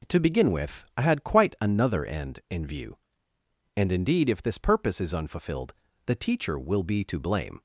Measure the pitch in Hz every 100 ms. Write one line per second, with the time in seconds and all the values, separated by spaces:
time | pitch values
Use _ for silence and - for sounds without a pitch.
0 | - 180 165 196 160 78 73 - - -
1 | 147 151 - 214 208 - 208 208 127 95
2 | - 76 69 - _ 90 76 71 110 -
3 | _ _ _ _ _ _ _ - 98 92
4 | 90 175 135 101 117 - - 214 110 -
5 | 87 85 78 - - 69 64 - _ _
6 | - 156 - 240 - 73 76 101 90 104
7 | 98 80 82 101 53 50